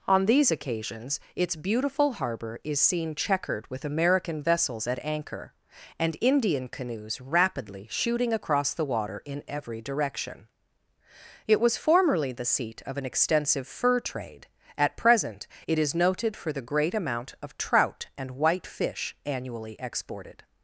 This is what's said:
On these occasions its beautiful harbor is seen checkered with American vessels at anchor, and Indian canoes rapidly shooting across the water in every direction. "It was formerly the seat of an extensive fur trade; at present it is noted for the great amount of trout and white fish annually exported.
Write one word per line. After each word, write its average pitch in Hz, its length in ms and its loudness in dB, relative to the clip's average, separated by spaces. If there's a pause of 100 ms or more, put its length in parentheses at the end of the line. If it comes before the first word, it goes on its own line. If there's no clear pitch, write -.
On 190 180 6
these 254 260 6
occasions 113 680 -4 (160)
its 175 200 -2
beautiful 247 580 0
harbor 117 500 -4
is 147 180 -2
seen 165 320 0
checkered 147 560 -2
with 131 140 -6
American 160 580 2
vessels 139 460 0
at 127 160 -2
anchor, 151 500 -6 (440)
and 160 240 0
Indian 214 460 2
canoes 113 520 -8
rapidly 127 680 0
shooting 233 420 0
across 147 420 0
the 156 120 0
water 107 400 -2
in 143 200 -6
every 123 360 -6
direction. 139 680 -4 (1000)
"It 214 140 6
was 233 160 2
formerly 285 560 4
the 120 180 -4
seat 113 380 -4
of 131 100 -6
an 135 100 -4
extensive 147 600 0
fur 247 320 0
trade; 85 480 -8 (320)
at - 200 2
present 170 500 2 (180)
it 156 140 2
is 147 160 0
noted 180 400 2
for - 160 -4
the 127 180 -6
great 151 240 2
amount 131 480 -4
of - 160 -12
trout - 500 2 (100)
and 131 140 -8
white 156 360 0
fish - 480 -4 (100)
annually 123 540 -6
exported. - 640 -8 (200)